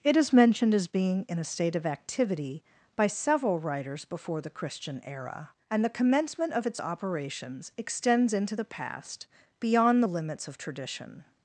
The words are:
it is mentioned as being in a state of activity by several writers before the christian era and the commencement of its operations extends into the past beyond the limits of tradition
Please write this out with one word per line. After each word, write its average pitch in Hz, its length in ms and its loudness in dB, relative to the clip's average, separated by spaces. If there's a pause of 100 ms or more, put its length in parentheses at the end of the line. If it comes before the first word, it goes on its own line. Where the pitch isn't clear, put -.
it 294 140 4
is 302 160 4
mentioned 233 400 6
as 190 140 2
being 185 420 0
in 170 80 -4
a 165 60 -4
state 170 320 -2
of 165 100 -2
activity 156 760 -4 (320)
by 214 100 2
several 240 540 0
writers 143 440 -6
before 165 380 -6
the 139 80 -10
christian - 560 -8
era 135 440 -10 (200)
and 220 160 2
the 233 40 0
commencement 285 640 2
of 226 120 -2
its 233 160 -4
operations 147 960 -6
extends 240 560 2
into 208 240 0
the 214 100 -4
past - 640 -10 (320)
beyond 233 460 4
the 226 60 4
limits 160 420 -4
of 135 80 -14
tradition 127 680 -10 (180)